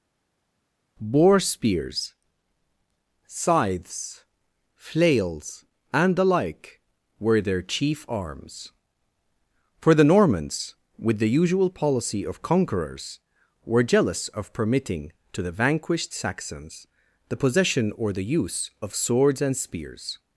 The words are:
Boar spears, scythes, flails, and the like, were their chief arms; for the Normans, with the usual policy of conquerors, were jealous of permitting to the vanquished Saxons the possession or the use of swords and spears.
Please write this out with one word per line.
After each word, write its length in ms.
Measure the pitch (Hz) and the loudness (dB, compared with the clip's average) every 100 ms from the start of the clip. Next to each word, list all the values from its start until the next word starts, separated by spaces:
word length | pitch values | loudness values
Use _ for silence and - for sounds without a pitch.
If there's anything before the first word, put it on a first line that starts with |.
| _ _ _ _ _ _ _ _ _ _ | _ _ _ _ _ _ _ _ _ _
Boar 400 | 107 139 180 196 | 0 4 6 6
spears, 720 | 185 - 117 85 65 - - _ _ _ _ _ _ _ _ _ _ _ _ | 2 -2 0 0 -2 -8 -10 _ _ _ _ _ _ _ _ _ _ _ _
scythes, 960 | - - 165 107 92 - - - - _ _ _ _ _ | -6 0 2 2 -2 -6 -12 -12 -16 _ _ _ _ _
flails, 920 | _ - 156 170 123 90 78 - - _ _ _ | _ -6 2 4 4 0 -6 -12 -20 _ _ _
and 220 | 135 185 180 | 0 2 2
the 100 | 190 | 2
like, 540 | 175 92 76 - - _ _ _ _ | 2 0 -8 -20 -20 _ _ _ _
were 200 | 107 110 | 2 2
their 220 | 98 92 | 2 -4
chief 420 | 90 - 143 147 - | -4 -2 -2 -2 -6
arms; 640 | 113 85 69 - - - _ _ _ _ _ _ _ _ _ _ _ | -8 -8 -12 -16 -18 -20 _ _ _ _ _ _ _ _ _ _ _
for 160 | 156 | 4
the 100 | 156 | 8
Normans, 680 | 147 196 190 90 73 - - _ _ - | 8 8 6 2 -4 -10 -12 _ _ -4
with 220 | 107 107 | -2 0
the 100 | 110 | 2
usual 400 | 135 175 185 185 | 2 2 2 0
policy 560 | - 151 127 - 104 80 | 0 0 0 -2 -6 -6
of 160 | - | -10
conquerors, 800 | - 175 180 98 76 67 - - _ _ _ _ | 0 0 2 -2 -4 -10 -16 -18 _ _ _ _
were 200 | - 117 | 0 0
jealous 440 | 123 208 127 85 - | 4 2 2 -4 -8
of 220 | 107 101 | -10 -10
permitting 580 | - 110 135 - 82 73 _ _ | -4 0 0 -2 -8 -8 _ _
to 100 | - | -8
the 80 | 90 | -8
vanquished 600 | 85 127 160 160 165 - | -2 0 0 -2 -6 -6
Saxons 720 | - 101 92 - 76 76 - - _ _ _ _ | -8 -8 -8 -12 -14 -16 -20 -20 _ _ _ _
the 80 | - | -2
possession 560 | 139 151 185 139 107 - | 0 2 0 0 -2 -2
or 160 | 110 | -4
the 140 | 98 98 | -4 -2
use 460 | 160 107 - - _ | -2 -2 -6 -10 _
of 140 | 104 - | -10 -6
swords 440 | - 120 143 135 | 0 4 2 2
and 160 | 139 131 | -4 -4
spears. 640 | - 85 69 60 - - _ | -8 -10 -12 -14 -16 -16 _